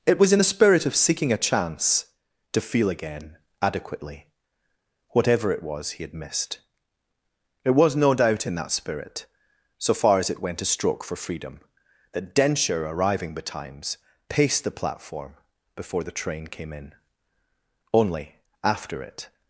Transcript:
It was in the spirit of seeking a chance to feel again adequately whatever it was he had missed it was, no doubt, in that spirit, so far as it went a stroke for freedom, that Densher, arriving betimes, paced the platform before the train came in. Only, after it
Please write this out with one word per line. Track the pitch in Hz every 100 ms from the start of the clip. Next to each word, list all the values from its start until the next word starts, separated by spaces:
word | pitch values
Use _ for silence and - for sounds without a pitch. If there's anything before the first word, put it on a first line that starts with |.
| -
It | 170
was | 196
in | 196
the |
spirit | 190 - 208 175 143
of |
seeking | - - 165 139
a | 107
chance | - 117 85 80 - - - _ _ _ _
to | 113
feel | - 120 101
again | 87 78 73 78 78 _ _
adequately | 98 95 - - 78 76 _ _ _ _ _ _ _ _ _
whatever | 120 120 117 107
it | 85
was | 78 73 76
he | -
had | 78
missed | 80 73 - - - _ _ _ _ _ _ _ _ _ _
it | 131
was, | 135 165 143
no | 147
doubt, | 131 117 107 107
in |
that | 85 76
spirit, | - - 76 - - - _ _ _ _ _
so | -
far | 110 113 98
as | 90
it | 92
went | 90 87
a | 98
stroke | - 92 -
for | - 87
freedom, | - 82 69 69 _ _ _ _ _
that | 90 90
Densher, | - 139 147 - 82 78
arriving | 82 95 98 85
betimes, | 78 - 78 71 69 - - _ _ _
paced | - 143 -
the | 101
platform | - 82 76 - 78 69 69 _ _ _
before | - - 90
the | 80
train | - - 78 78
came | - 80
in. | 73 73 _ _ _ _ _ _ _ _ _ _
Only, | 110 104 82 73 _ _ _
after | 101 107 - 71
it | 60 - - _